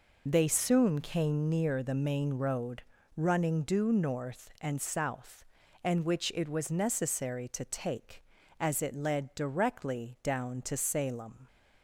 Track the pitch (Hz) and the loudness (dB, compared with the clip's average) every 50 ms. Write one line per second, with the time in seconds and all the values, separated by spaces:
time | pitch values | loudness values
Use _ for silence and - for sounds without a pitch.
0 | _ _ _ _ _ 139 147 170 160 151 - - - - 247 254 254 202 151 147 | _ _ _ _ _ 2 4 4 4 4 2 0 4 4 6 6 6 4 2 0
1 | - - - 175 156 151 147 151 151 156 160 165 160 156 135 131 127 127 131 135 | -2 -2 0 0 2 2 2 2 2 2 2 2 2 2 0 0 0 0 0 0
2 | 143 147 143 143 143 143 139 127 135 135 131 123 120 123 123 - - - - _ | 2 0 0 0 0 0 0 0 0 0 0 0 -2 -4 -8 -10 -14 -20 -20 _
3 | _ _ - 160 156 180 175 175 170 165 160 160 147 - 185 202 214 226 233 208 | _ _ -6 0 2 2 4 4 4 2 2 0 2 2 2 2 4 4 4 4
4 | 165 143 123 123 123 127 123 - - - - - - 151 143 139 - - - 170 | 4 2 -2 -2 -6 -8 -10 -12 -18 -20 -16 -6 -4 -2 -2 -2 -4 -4 -2 -2
5 | 156 139 117 135 - - - - - - _ _ - _ - - - 175 175 170 | -2 -2 -4 -6 -14 -20 -20 -20 -20 -20 _ _ -20 _ -20 -6 -2 0 2 2
6 | 160 165 175 170 - - - 165 165 151 147 160 151 - 160 175 202 240 - - | 2 2 0 0 0 -4 -2 -2 -2 0 -2 -2 -2 0 0 0 0 0 0 0
7 | 165 147 - - 135 127 123 123 123 120 - - 131 - - - - 185 131 104 | 0 -2 -2 -2 -2 -4 -4 -4 -6 -8 -6 -8 -8 -8 -8 -6 -4 -4 -4 -4
8 | _ - - - - _ - - - - - - 160 156 143 - 160 139 117 143 | _ -16 -20 -20 -20 _ -20 -20 -20 -20 -6 -2 0 0 0 0 -2 -2 -4 -2
9 | 143 156 147 143 135 131 _ - 151 139 135 170 208 247 - - - 139 127 120 | -2 0 0 0 -2 -6 _ -4 -4 -2 2 2 2 2 0 -2 -6 -4 -4 -4
10 | 117 120 123 _ - 143 135 127 123 123 123 127 - - 147 - - - - 151 | -6 -10 -12 _ -4 -2 -2 -2 -4 -4 -6 -6 -6 -4 -4 -2 -2 -2 0 0
11 | 143 131 123 117 117 113 120 127 131 - - _ _ _ _ _ | 0 0 -2 -6 -8 -12 -14 -18 -20 -20 -20 _ _ _ _ _